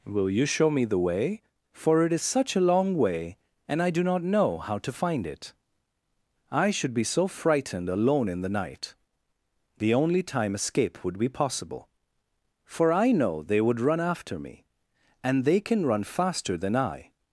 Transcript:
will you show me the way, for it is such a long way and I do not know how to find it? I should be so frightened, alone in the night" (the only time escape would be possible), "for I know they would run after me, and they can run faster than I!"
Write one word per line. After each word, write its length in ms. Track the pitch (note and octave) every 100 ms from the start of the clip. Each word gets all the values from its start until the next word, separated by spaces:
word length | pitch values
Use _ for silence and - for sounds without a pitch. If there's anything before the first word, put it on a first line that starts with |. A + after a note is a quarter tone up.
will 240 | - G2+ F#2+
you 160 | G2+
show 240 | C#3+ - D#3
me 160 | C#3+
the 120 | A#2 F#2+
way, 440 | F2 F2+ C#3 G#3+ _ _ _
for 320 | - - D#3+
it 80 | E3
is 80 | E3
such 320 | - C4 C4
a 60 | G3
long 340 | F3+ F3+ F#3+
way 420 | F3 G#2 E2 E2+ - _ _ -
and 160 | D3
I 80 | F3+
do 120 | E3+
not 200 | F3+ F3+
know 340 | F3 G#3 D#3 E2
how 220 | F#2 G2+
to 120 | -
find 360 | - F3 D3+ E2+
it? 260 | C2+ - _ _ _ _ _ _ _ _ _ _
I 200 | C3+ G3+
should 220 | G3 C#3
be 100 | A#2
so 240 | A2 - F#3
frightened, 640 | - D#3+ D3+ C3+ F#2 F2+
alone 380 | F#2+ A#2 D3 G#2+
in 140 | F2
the 80 | F#2+
night" 460 | G2+ E2 - - _ _ _ _ _ _ _ _ _
(the 160 | A2
only 300 | A#2+ D#3+ F3+
time 320 | F3+ C3+ G#2+
escape 500 | G2+ - - G#2 -
would 140 | F2+ F#2
be 100 | B2
possible), 580 | - C#3 - E2 C2 - _ _ _ _ _ _ _
"for 260 | _ - E3
I 200 | F3 B3
know 320 | G#3 A2 D#2
they 180 | D#2 G#2
would 180 | A2+ A#2
run 200 | C3 E3
after 400 | E3+ E3+ - E2+
me, 260 | C#2 A#1 _ _ _ _ _ _
and 220 | B2+ C3+
they 160 | C3 F#3+
can 240 | - A3+
run 180 | D3+ G#2
faster 540 | G2+ - F#3 E3 - F2
than 180 | F#2+
I!" 360 | A#2+ A#2+ C#2 - _ _